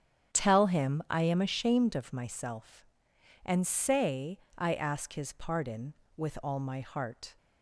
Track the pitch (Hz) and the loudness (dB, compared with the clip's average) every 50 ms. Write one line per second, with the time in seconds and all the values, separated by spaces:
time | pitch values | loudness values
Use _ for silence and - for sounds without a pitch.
0 | _ _ _ _ _ _ - - - 202 190 196 208 190 180 160 135 131 139 156 | _ _ _ _ _ _ -4 2 4 6 8 8 6 6 4 2 2 2 0 -2
1 | - _ - 165 165 165 170 180 196 190 - - - 233 240 247 247 220 - 143 | -2 _ 0 2 2 2 2 2 2 0 -2 -2 2 4 4 4 4 2 0 -2
2 | 120 - - 127 120 117 - - - 123 117 110 - - - - _ _ _ _ | -6 -4 -8 -8 -8 -8 -8 -8 -8 -8 -8 -10 -12 -16 -20 -20 _ _ _ _
3 | _ _ _ _ _ - - _ - - 180 180 180 - - - - - 269 277 | _ _ _ _ _ -20 -20 _ -2 0 2 2 2 2 0 0 2 2 2 4
4 | 254 160 135 131 135 156 190 - _ _ - - 175 170 165 - 151 147 147 143 | 2 0 0 -2 -6 -8 -10 -12 _ _ -8 -4 0 0 0 0 0 -2 -2 -4
5 | - - - 151 143 - - - - - 165 170 143 127 110 110 120 143 151 _ | -6 -8 -8 -8 -8 -8 -10 -10 -6 -4 -2 -2 -2 -4 -6 -8 -8 -10 -12 _
6 | _ _ _ - 156 151 - - - 143 139 139 135 131 131 135 127 - - 151 | _ _ _ -4 -4 -4 -4 -4 -4 -4 -2 -2 -4 -4 -4 -6 -8 -8 -6 -6
7 | 131 113 117 _ - - - _ _ _ _ _ | -6 -6 -8 _ -16 -18 -18 _ _ _ _ _